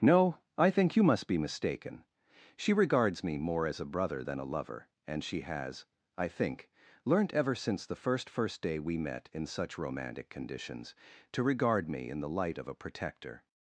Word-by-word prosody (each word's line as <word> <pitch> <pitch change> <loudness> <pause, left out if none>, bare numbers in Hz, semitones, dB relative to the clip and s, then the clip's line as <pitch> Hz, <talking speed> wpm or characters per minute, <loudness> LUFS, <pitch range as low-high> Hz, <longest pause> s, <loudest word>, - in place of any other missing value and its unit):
"No, 180 0 +8 0.2
I 175 +4 +8
think 190 -3 +4
you 225 - +9
must 170 - +6
be 90 - +2
mistaken. 75 -2 -3 0.5
She 210 - +3
regards 120 - +4
me 80 -5 -1
more 80 +2 0
as - - -4
a - - -4
brother 70 - -2
than 70 -1 -5
a 70 - -6
lover, 70 +1 -6 0.2
and 75 +1 -4
she - - -4
has, 65 -3 -6 0.3
I - - 0
think, - - -3 0.3
learnt 190 +2 +4
ever 145 -3 +3
since 115 - -2
the - - -7
first 125 0 0
first 115 -4 -2
day 80 -1 -1
we 85 +2 -2
met 70 -7 -4
in 80 0 -4
such - - -5
romantic 65 -2 -6
conditions, - - -9 0.4
to 125 - 0
regard 120 - +3
me 65 -1 -5
in 75 +4 -5
the 75 - -5
light 85 -1 -2
of - - -8
a - - -6
protector. - - -9
85 Hz, 195 wpm, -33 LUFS, -, 0.5 s, you